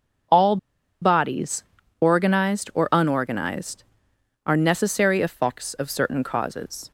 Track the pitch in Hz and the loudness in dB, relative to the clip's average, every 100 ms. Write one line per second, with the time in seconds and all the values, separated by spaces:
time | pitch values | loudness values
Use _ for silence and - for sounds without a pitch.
0 | _ _ _ 175 196 202 _ _ _ _ | _ _ _ 4 6 2 _ _ _ _
1 | 185 175 147 - - - _ _ _ _ | 2 2 2 -4 -6 -8 _ _ _ _
2 | 165 175 190 190 190 202 - 165 165 170 | 2 4 2 0 0 -4 -6 -4 2 2
3 | 160 135 127 110 85 95 - - _ _ | 2 0 -2 -4 -4 -6 -8 -16 _ _
4 | _ _ _ _ - 156 160 180 208 - | _ _ _ _ -2 2 2 0 -2 0
5 | 202 190 170 - 127 - - - 139 - | 0 2 -2 -2 -4 -4 -14 -10 -8 -4
6 | - 143 131 120 - - - - - | -2 -2 -4 -4 -6 -8 -12 -14 -16